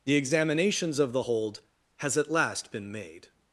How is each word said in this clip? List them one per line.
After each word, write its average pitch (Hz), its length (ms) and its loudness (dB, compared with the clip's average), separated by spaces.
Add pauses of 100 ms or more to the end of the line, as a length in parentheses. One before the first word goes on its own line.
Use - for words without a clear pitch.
The 139 100 4
examinations 156 840 2
of 131 140 2
the 127 100 0
hold 110 400 -2 (360)
has 143 200 -2
at 147 140 0
last 147 400 0
been 101 200 -10
made. 92 380 -14 (240)